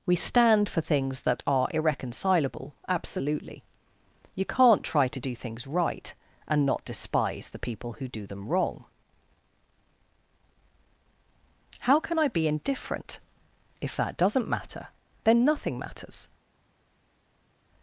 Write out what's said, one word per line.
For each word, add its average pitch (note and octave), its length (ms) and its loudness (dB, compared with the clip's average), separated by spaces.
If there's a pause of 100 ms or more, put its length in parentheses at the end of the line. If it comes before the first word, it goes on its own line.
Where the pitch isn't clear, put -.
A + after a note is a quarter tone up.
We F3+ 100 4
stand A3+ 520 4
for - 140 -2
things C3+ 400 0
that B2+ 240 -2
are C3 260 2
irreconcilable, D3+ 1000 0 (160)
absolutely. D3+ 720 -2 (720)
You F#3+ 100 -2
can't B3 380 4
try C#3 240 2
to B2+ 120 -4
do B2 160 -6
things A2+ 320 -10
right D#3 460 -2 (340)
and D3 180 2
not C#3 200 -2
despise G#2+ 640 0
the - 100 -8
people A#2 400 -6
who C3 80 -6
do G#2+ 180 -8
them G2 220 -8
wrong. C#3 380 -2 (3000)
How C#4+ 180 4
can D#4+ 200 -2
I D4+ 80 2
be D#3+ 200 0
indifferent? - 720 -4 (600)
If - 160 -6
that A2 220 -2
doesn't G#3+ 300 2
matter, - 400 -6 (360)
then A#3 220 4
nothing G3 340 -2
matters. - 500 -2 (1500)